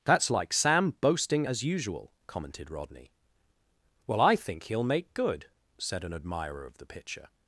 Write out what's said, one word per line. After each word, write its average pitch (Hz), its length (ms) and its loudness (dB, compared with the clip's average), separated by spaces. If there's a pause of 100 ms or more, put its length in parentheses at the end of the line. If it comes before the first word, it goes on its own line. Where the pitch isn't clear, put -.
"That's - 280 4
like 90 200 0
Sam 165 480 4
boasting 151 460 2
as 127 200 -2
usual," 113 500 -4 (120)
commented 73 460 -10
Rodney. 69 400 -10 (960)
"Well, 110 140 2
I 208 160 8
think 82 260 -8
he'll 113 220 0
make 147 280 0
good," 170 340 -2 (300)
said 92 280 -6
an 85 80 -6
admirer 78 520 -6
of - 120 -16
the - 80 -16
pitcher. - 420 -14 (200)